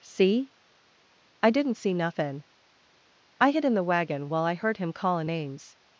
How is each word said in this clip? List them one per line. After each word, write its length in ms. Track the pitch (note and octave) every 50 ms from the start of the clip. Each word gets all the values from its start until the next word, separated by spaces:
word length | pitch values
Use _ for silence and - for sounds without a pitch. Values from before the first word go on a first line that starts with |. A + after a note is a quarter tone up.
See? 500 | - - - - G3 F#3+ G#3 B3 C4+ - _ _ _ _ _ _ _ _ _ _ _ _ _ _ _ _ _ _ -
"I 80 | A3+
didn't 240 | A3+ C#4 D4 C#4 A3
see 180 | - - G3+ F#3
nothin'. 500 | F3 E3 E3+ - - D#3 C#3+ C3+ D3 - _ _ _ _ _ _ _ _ _ _ _ _ _ _ _ _ _ _ _
I 120 | B3 C#4
hid 160 | C#4+ D#4 D4+
in 100 | C4+ A#3
the 80 | G3 F3+
wagon 460 | F3 F3 F3 E3+ D3+ D3+ C#3 C#3+ C#3+
while 160 | D#3+ D#3+ E3
I 100 | E3+ F3
heard 220 | E3+ - A3 A3
him 160 | - F#3 E3 E3
callin' 360 | - - F#3 F3+ E3+ D#3+
names. 520 | D#3 E3 E3 D3+ C#3 C3+ C#3+ - - - _ _ _ _